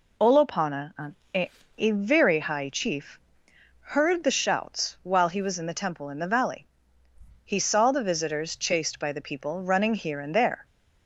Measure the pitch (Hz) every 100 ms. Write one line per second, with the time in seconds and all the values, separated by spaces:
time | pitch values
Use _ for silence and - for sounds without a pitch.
0 | _ _ 220 285 294 - 156 143 147 -
1 | 147 - _ 185 - _ _ - 220 208
2 | 202 311 240 156 147 147 139 - - 143
3 | - - _ _ _ _ _ _ - 285
4 | 311 359 294 - - 147 - - - -
5 | 180 185 175 196 196 180 165 160 196 160
6 | 143 143 175 233 220 - _ _ _ _
7 | _ - - - _ 196 - 214 240 277
8 | 202 160 160 151 160 - - 170 151 -
9 | 151 147 - 143 147 175 185 190 214 214
10 | 165 143 143 185 240 - - _ _ _